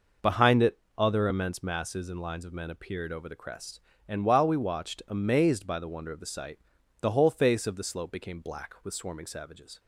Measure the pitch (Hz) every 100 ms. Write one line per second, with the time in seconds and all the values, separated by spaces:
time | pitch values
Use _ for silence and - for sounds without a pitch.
0 | _ _ 104 95 120 123 117 _ _ -
1 | 110 104 104 95 92 87 92 85 85 92
2 | 90 90 85 85 87 87 82 82 - 92
3 | 85 82 82 73 - 57 - - _ _
4 | - 104 104 127 160 156 101 82 - -
5 | - 101 101 135 165 113 95 85 85 80
6 | 80 78 76 - 69 - _ _ _ _
7 | 110 117 156 - 131 117 - 95 - 90
8 | 82 92 - 87 82 76 71 - 98 -
9 | 95 80 85 80 76 78 73 -